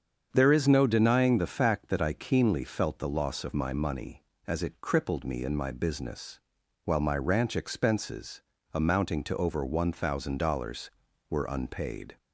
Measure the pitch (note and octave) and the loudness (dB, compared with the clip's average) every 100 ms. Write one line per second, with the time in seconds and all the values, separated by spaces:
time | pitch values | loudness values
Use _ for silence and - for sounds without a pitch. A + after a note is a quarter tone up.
0 | _ _ _ C3 C3+ D3+ C3+ C3+ C3+ G#2+ | _ _ _ 4 6 6 6 6 6 4
1 | A2+ B2+ B2+ A#2 E2+ - B2 G#2 _ F2+ | 6 6 4 2 0 0 0 0 _ 0
2 | D#2 D#2+ - C3 A#2 D2+ B1+ - E2 - | 0 -2 0 4 4 2 -2 -2 -2 -2
3 | D2 D2+ C#2 - D2 D2 C2 C#2 D2+ C2 | -4 -2 -2 -4 -4 -2 -2 -2 -2 -4
4 | A1 C2 _ _ - E2 E2+ _ - E3 | -8 -14 _ _ -8 -4 -4 _ -2 -2
5 | - D2+ C2 B1 B1+ D2 C2+ B1+ E2+ C2+ | 0 -4 -4 -4 -2 -2 -4 -4 -4 -4
6 | A#1 G#1+ - - _ _ _ _ - D#2 | -8 -10 -16 -18 _ _ _ _ -2 0
7 | D2+ C#2+ C#2 G2+ A#2+ - - - A#2+ G#2+ | 2 0 2 0 0 -4 -6 -2 0 0
8 | - - - - _ _ _ D#2 D#2+ F#2 | -4 -10 -12 -18 _ _ _ 0 2 2
9 | F#2 D#2 C#2+ - F2 D#2 C2+ D#2+ E2+ - | 2 -2 -4 -2 -2 -2 -2 0 0 -2
10 | D#2+ C#2+ C#2 C2+ D#2+ C#2+ A#1 A#1 - _ | -2 -2 -4 -2 0 -2 -4 -10 -14 _
11 | _ _ _ D2+ - C#2 B1+ - C#2 G#1+ | _ _ _ -4 -2 -4 -6 -6 -6 -8
12 | G1+ - _ | -12 -18 _